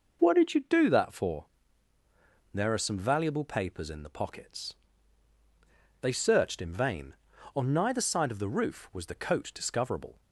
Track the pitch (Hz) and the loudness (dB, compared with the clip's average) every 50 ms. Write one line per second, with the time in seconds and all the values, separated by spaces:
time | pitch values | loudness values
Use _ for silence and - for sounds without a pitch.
0 | _ _ _ _ 339 339 349 359 330 - - 302 - _ - 339 311 240 135 110 | _ _ _ _ 4 6 6 6 4 4 2 -4 0 _ 4 4 6 6 6 4
1 | 95 - - - - 90 80 73 - _ _ _ _ _ _ _ _ _ _ _ | 4 2 -4 -4 -2 -2 -2 -4 -10 _ _ _ _ _ _ _ _ _ _ _
2 | _ _ _ _ _ _ _ _ _ _ - 101 104 110 110 104 - - 107 95 | _ _ _ _ _ _ _ _ _ _ -4 -2 0 0 0 0 -2 -4 -4 -2
3 | 92 120 139 156 165 156 143 151 147 - - 110 95 87 _ - 80 78 78 76 | 0 0 2 2 0 -2 -2 -4 -6 -4 -4 -4 -4 -4 _ -8 -10 -8 -8 -10
4 | 73 76 _ - - - - - - _ - - - - - _ _ _ _ _ | -12 -12 _ -6 -6 -6 -6 -16 -20 _ -16 -14 -12 -14 -14 _ _ _ _ _
5 | _ _ _ _ _ _ _ _ _ _ _ _ _ _ _ _ _ _ _ _ | _ _ _ _ _ _ _ _ _ _ _ _ _ _ _ _ _ _ _ _
6 | - 127 127 - - - 226 180 95 - - - 92 85 85 92 127 135 98 76 | -4 -4 -2 0 2 4 4 4 4 2 -2 -6 -6 -6 -2 -2 -2 -2 -2 -6
7 | 67 67 - _ _ _ _ - - - _ 143 127 131 143 160 196 240 269 247 | -10 -14 -18 _ _ _ _ -20 -20 -6 _ -2 0 2 2 2 2 2 0 -2
8 | - - - 180 156 127 110 95 101 98 127 220 233 - - - - - - 92 | -2 -2 0 0 0 0 0 -4 -4 -2 0 -2 -2 -2 -4 -10 -18 -12 -10 -10
9 | - - 110 _ - - 180 - - - _ - - - - 117 123 - 104 76 | -8 -8 -10 _ 0 0 0 0 0 -8 _ -8 -8 -4 -2 -2 0 0 -2 -6
10 | - - - _ _ _ | -6 -12 -16 _ _ _